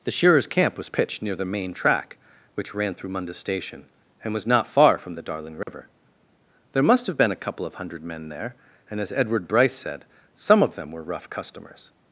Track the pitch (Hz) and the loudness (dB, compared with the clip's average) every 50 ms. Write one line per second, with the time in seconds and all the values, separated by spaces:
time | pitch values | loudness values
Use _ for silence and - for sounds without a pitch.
0 | _ 123 - - - 180 170 143 120 - - 185 180 110 - - 82 - - - | _ -4 -2 4 6 6 6 6 2 2 2 2 2 2 0 -4 -10 -4 0 0
1 | 117 - - - - 104 95 85 95 92 98 101 92 92 87 - - 147 131 76 | 0 0 -2 -6 -4 -4 -4 -4 -4 -4 -2 -4 -4 -6 -8 0 2 2 2 2
2 | 69 _ - _ _ _ _ _ _ _ _ - 98 - - 104 104 101 92 - | -2 _ -20 _ _ _ _ _ _ _ _ -8 -8 -6 -4 -2 -2 -2 -2 -6
3 | - 95 95 95 92 87 87 - - - 95 95 - - - 71 73 _ _ _ | -8 -6 -6 -6 -6 -6 -8 -8 -4 -2 -2 -2 -4 -8 -12 -14 -18 _ _ _
4 | _ _ _ _ - 113 107 107 101 113 123 117 110 - - 139 151 131 92 - | _ _ _ _ -6 -4 -4 -4 2 2 2 2 2 2 4 6 6 6 6 4
5 | - 90 85 82 78 - 80 78 78 80 80 80 98 - - 69 - _ _ _ | -2 -10 -10 -8 -8 -8 -8 -8 -8 -10 -10 -10 -10 -10 -10 -14 -18 _ _ _
6 | _ _ _ _ _ _ _ _ _ _ _ _ _ _ _ 135 135 165 247 240 | _ _ _ _ _ _ _ _ _ _ _ _ _ _ _ 2 6 6 4 4
7 | 247 - 156 - 123 104 95 - - 104 90 - 92 80 - - 92 85 85 80 | 2 -2 2 2 2 2 2 -2 -4 -6 -4 -4 -6 -6 -6 -8 -10 -8 -8 -10
8 | 78 85 82 80 80 78 76 73 98 123 127 _ _ _ _ _ _ _ 110 104 | -10 -10 -10 -10 -10 -10 -10 -8 -8 -10 -10 _ _ _ _ _ _ _ -6 -6
9 | 104 - - 135 127 107 113 107 90 80 101 117 131 127 - - - 78 71 69 | -6 -4 -2 -2 0 0 0 -2 0 2 4 4 4 4 2 -4 -8 -8 -10 -10
10 | - _ _ _ _ _ _ - - - 208 - 135 87 - - 78 76 80 82 | -14 _ _ _ _ _ _ -14 4 4 6 6 6 2 0 -8 -10 -10 -10 -10
11 | 80 82 85 80 - - - - 90 - - 87 85 82 - - - - _ _ | -6 -6 -6 -6 -6 -8 -8 -8 -8 -10 -14 -16 -18 -18 -20 -20 -20 -20 _ _
12 | _ _ | _ _